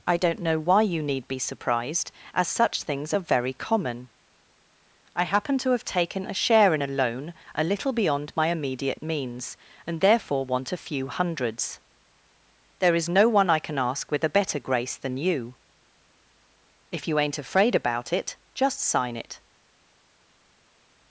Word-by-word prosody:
"I 175 -1 +4
don't 170 -1 +1
know 160 -2 +1
why 180 +6 +5
you 175 -8 0
need 135 -3 -3
be 130 0 -5
surprised, 125 +4 -1 0.2
as 180 -1 +2
such 235 +6 +2
things 145 +1 -4
are 195 -4 +1
very 125 +1 +1
common. 125 - -2 1.1
I 175 - +2
happen 205 +9 +1
to 255 0 0
have 245 -2 +1
taken 185 +1 -1
a - - -6
share 210 -2 +6
in 150 -2 0
a 140 - 0
loan 135 +3 -2 0.2
a 155 - +1
little 200 - -1
beyond 150 -10 0
my 160 0 +2
immediate 140 -5 -2
means, 130 -6 -5 0.3
and 165 -1 -5
therefore 195 -10 +4
want 130 0 -3
a 180 - -2
few 140 -6 -5
hundreds. 140 -9 -2 1.0
There 175 -2 +5
is 170 0 0
no 195 +5 +6
one 200 -5 +4
I 160 -1 +5
can 150 -2 -5
ask 130 +2 -2
with 145 0 -1
a 160 - +3
better 190 -3 +1
grace 125 -1 -1
than 130 -1 -6
you. 135 -6 -2 1.4
If - - -6
you 155 -2 +1
ain't 145 0 0
afraid 190 - +3
about 120 +5 -1
it, 180 - -2 0.2
just 270 0 0
sign 120 -2 +1
it." - - -10
155 Hz, 165 wpm, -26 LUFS, 130-185 Hz, 1.4 s, share